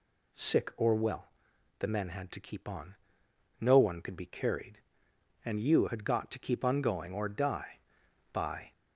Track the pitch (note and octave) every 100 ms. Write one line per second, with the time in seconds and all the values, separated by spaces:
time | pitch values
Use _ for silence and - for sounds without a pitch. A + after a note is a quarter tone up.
0 | _ _ _ - - C3+ - - A#2 A2
1 | A2 E2 - _ _ _ _ _ G2 G#2+
2 | F#2 F#2+ F#2 - - G#2 - F#2 E2 G2
3 | _ _ _ _ _ _ A#2 C3+ G#2+ E2+
4 | F2+ F#2 F2+ - B2 E2+ - A2 _ _
5 | _ _ _ _ - G#2+ A#2+ D#3+ G2 A2
6 | G#2 B2 - - - B2 B2+ C#3 C3 F2+
7 | E2 F#2 G#2 G#2 C#3+ F#2+ - - _ _
8 | _ _ _ G2+ D#2+ D2 - _ _